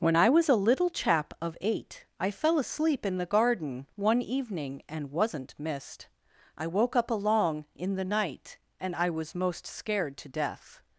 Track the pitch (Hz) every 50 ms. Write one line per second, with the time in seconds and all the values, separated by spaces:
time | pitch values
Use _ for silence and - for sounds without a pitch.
0 | 151 165 165 165 180 226 277 330 320 - 247 214 196 220 262 - 359 349 - -
1 | - 240 170 156 151 _ - _ 170 170 156 - - 220 220 143 - _ - -
2 | - _ _ _ 185 202 202 - - 311 339 320 240 - - - 302 330 294 -
3 | - 196 185 185 175 - - 214 233 240 240 190 160 143 127 123 135 _ _ -
4 | 196 214 233 247 - - 247 277 262 220 202 165 143 135 139 139 - - 151 160
5 | 143 135 139 160 208 226 - 139 131 - - - 147 160 147 139 - - - -
6 | - _ _ _ _ _ _ _ _ _ _ - 160 170 165 196 233 247 - 247
7 | 247 254 240 202 196 208 220 220 196 165 151 151 156 _ _ - 180 190 196 185
8 | 185 185 208 214 208 156 - - _ - - _ _ _ _ _ - 185 170 151
9 | 175 180 160 160 160 - - 175 185 180 170 - - - - - - - 208 208
10 | 170 143 139 - - 143 - 151 147 120 90 - - - - - _ _ _